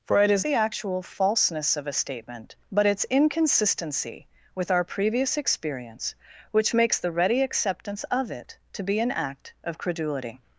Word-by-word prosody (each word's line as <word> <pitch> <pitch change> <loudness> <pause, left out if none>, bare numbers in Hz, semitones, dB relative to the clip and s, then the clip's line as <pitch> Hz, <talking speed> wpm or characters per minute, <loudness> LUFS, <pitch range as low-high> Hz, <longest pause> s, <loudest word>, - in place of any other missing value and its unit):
For 205 - +5
it 205 - +5
is 200 -2 +2
the 300 - 0
actual 210 -4 -1
falseness 180 -7 +2
of 145 - -6
a 145 - -5
statement, 120 -3 -5 0.2
but 205 +1 +3
its 205 -1 +2
inconsistency 270 - +2 0.3
with 185 0 -2
our 180 -1 +3
previous 220 - 0
experience, 130 - -2 0.4
which 215 +1 +3
makes 230 0 +4
the 175 - -2
ready 185 +10 +2
acceptance 205 -5 -2
of 255 -2 -2
it 120 - -11 0.2
to 200 - -6
be 200 +3 0
an 240 +2 +1
act 135 - -5
of 170 -1 -6
credulity. 145 -8 -4
195 Hz, 165 wpm, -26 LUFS, 155-220 Hz, 0.4 s, For